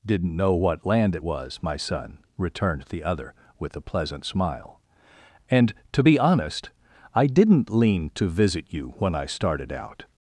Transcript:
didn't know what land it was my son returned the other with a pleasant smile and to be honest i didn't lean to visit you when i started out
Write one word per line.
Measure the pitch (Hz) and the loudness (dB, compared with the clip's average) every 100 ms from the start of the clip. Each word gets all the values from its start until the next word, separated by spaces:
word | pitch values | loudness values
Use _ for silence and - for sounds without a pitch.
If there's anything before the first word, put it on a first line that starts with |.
didn't | 104 101 87 | 0 0 0
know | 80 95 | 0 2
what | 87 90 78 | 2 0 -2
land | 92 113 104 | 0 2 2
it | 85 | 0
was | 80 71 65 - | -4 -6 -8 -8
my | 82 73 | -6 -6
son | - 78 62 - _ - | -6 -6 -8 -18 _ -6
returned | 87 - 98 73 - | -6 -2 -2 -2 -8
the | 85 | -6
other | 78 90 57 _ _ _ | -4 -6 -8 _ _ _
with | 73 73 | -10 -10
a | |
pleasant | - 92 76 71 - | -6 -4 -4 -8 -6
smile | 95 90 64 - - _ _ _ - - _ _ | -2 -2 -4 -14 -20 _ _ _ -20 -20 _ _
and | 127 117 - _ | 4 4 0 _
to | - | 0
be | 139 143 | 2 4
honest | 147 175 76 - - _ _ _ - | 2 2 -2 -10 -14 _ _ _ -4
i | - 139 | 0 2
didn't | 127 220 170 - | 4 6 6 4
lean | 110 113 95 78 | 4 4 2 -2
to | - 98 | -2 -2
visit | 82 104 85 - | 2 2 2 -6
you | 80 64 - | -8 -8 -4
when | 95 | -2
i | 78 69 | -2 -6
started | - 87 73 65 | -2 -2 -2 -6
out | 67 53 - - _ | -10 -10 -16 -20 _